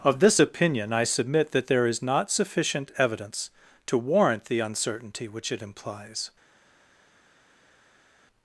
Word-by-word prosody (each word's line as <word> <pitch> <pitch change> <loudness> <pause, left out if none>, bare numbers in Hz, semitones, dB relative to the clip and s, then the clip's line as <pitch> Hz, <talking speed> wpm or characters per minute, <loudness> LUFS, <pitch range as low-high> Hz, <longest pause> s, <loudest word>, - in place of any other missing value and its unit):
of 135 -1 +3
this 210 -4 +7
opinion 145 - +2
I 115 +1 +2
submit 140 +6 +1
that 130 -3 0
there 125 -3 +3
is 115 0 -1
not 130 +1 0
sufficient 155 -8 -1
evidence 110 -5 -2 0.4
to - - +1
warrant 120 - +2
the 120 - -1
uncertainty 110 +1 -5
which 115 +2 -7
it - - -5
implies. 105 +1 -9
120 Hz, 130 wpm, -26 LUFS, 110-140 Hz, 0.4 s, this